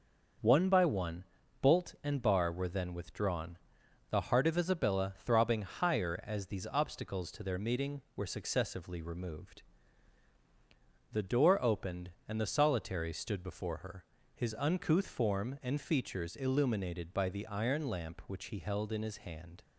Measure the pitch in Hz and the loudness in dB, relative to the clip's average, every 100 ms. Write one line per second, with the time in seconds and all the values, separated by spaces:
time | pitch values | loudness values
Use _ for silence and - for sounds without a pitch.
0 | _ _ _ - 110 143 185 185 175 101 | _ _ _ 0 6 6 6 4 4 2
1 | 85 85 - _ _ _ 135 175 139 - | -2 -4 -12 _ _ _ 6 6 2 -8
2 | 147 143 117 95 85 85 90 95 90 87 | -4 2 4 4 2 0 -2 -2 -2 -4
3 | - - 101 85 82 85 _ _ _ _ | -8 -2 0 0 -4 -10 _ _ _ _
4 | _ 104 - 123 147 160 170 175 110 95 | _ -2 4 4 4 2 0 2 2 2
5 | 95 - - 113 117 113 101 - 175 135 | 0 -2 4 4 6 2 -2 -2 0 2
6 | 87 85 - 107 95 95 95 139 147 - | 0 -2 -4 -4 -2 -6 -2 -2 -2 -4
7 | - 95 87 - 95 92 110 120 139 143 | -6 -4 -6 -6 -4 -2 0 -2 -2 -6
8 | _ - 98 - - 135 113 92 87 87 | _ -6 -4 -4 -2 -2 -2 -6 -6 -6
9 | 82 85 90 78 92 - - _ _ _ | -4 -4 -4 -6 -12 -20 -20 _ _ _
10 | - _ _ _ _ _ _ - _ _ | -20 _ _ _ _ _ _ -20 _ _
11 | _ 110 95 123 156 196 123 107 92 87 | _ -4 0 6 6 6 4 0 -2 -6
12 | 90 - - 110 107 - 151 123 - 92 | -10 -14 -6 -2 -2 2 4 2 -2 -4
13 | 82 82 - 98 90 - 90 80 - 95 | -2 -4 -4 -4 -4 -6 -6 -6 -10 -14
14 | _ _ _ - 117 - 147 180 - 165 | _ _ _ -6 -6 -2 -2 -2 2 2
15 | - - 110 98 110 139 127 147 - 143 | 2 -2 0 0 -2 -6 -4 -4 0 -2
16 | - 92 85 - 131 135 139 107 92 87 | 0 -4 -6 -4 0 2 2 0 -2 -4
17 | 85 98 95 98 - 101 117 147 143 90 | -2 0 0 -2 -4 -2 -2 0 -2 -2
18 | 82 82 - 95 - 101 95 101 107 107 | -4 -8 -8 -8 -6 -6 -2 -2 -2 -2
19 | 110 - 92 80 82 87 _ | -4 -6 -10 -10 -12 -16 _